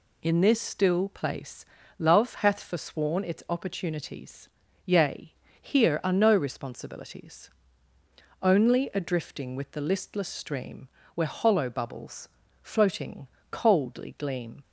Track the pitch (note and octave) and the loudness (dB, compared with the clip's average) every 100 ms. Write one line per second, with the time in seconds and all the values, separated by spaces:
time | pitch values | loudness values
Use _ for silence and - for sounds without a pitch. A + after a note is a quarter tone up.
0 | _ _ E3 E3+ G3 A3+ - - F#3+ F3 | _ _ 0 4 4 2 -2 0 2 2
1 | G3 - C#3+ - - - - _ - _ | -2 -4 -6 -6 -12 -20 -20 _ -20 _
2 | D#3+ F3+ B3 - G#3 G3+ - E3+ - - | 4 6 4 0 0 0 -8 -8 -6 -4
3 | D3+ F3 F#3 D#3+ - E3+ F#3 - E3+ D#3 | -2 -2 -4 -8 -6 -6 -6 -6 -6 -6
4 | - - - - - _ _ _ - F3 | -8 -12 -14 -20 -20 _ _ _ 2 4
5 | D3 - - _ _ _ - C#4 G3+ D3 | 4 0 -14 _ _ _ -2 2 4 2
6 | F#3 F#3 G#3+ G#3 C#3+ - C3+ A#2+ C3 - | 0 4 4 4 0 -6 -10 -10 -12 -12
7 | - - E3+ - - _ _ _ _ _ | -12 -14 -16 -20 -20 _ _ _ _ _
8 | _ _ _ _ F#3 F#3+ A3+ B3 C4+ G3+ | _ _ _ _ 4 6 6 4 0 -4
9 | E3+ F3 - - B2+ B2+ C#3+ D3+ D3 G3 | -2 -2 -2 -10 -6 -6 -6 -6 -2 -2
10 | - G#3+ F3+ - - C#3 - - C3+ _ | -4 -8 -6 -10 -8 -8 -8 -14 -18 _
11 | _ - D#3 - A3+ F#3+ C3 A#2+ A#2 - | _ -4 -4 2 2 4 0 -4 -6 -8
12 | - - - _ _ _ - - G3+ - | -12 -16 -20 _ _ _ -4 2 2 2
13 | F3 - C#3 _ _ - A3+ F3 B2+ - | -10 -10 -16 _ _ 0 2 4 0 -8
14 | - - C#3+ C3 A#2 C#3 _ | -14 -8 -6 -6 -8 -14 _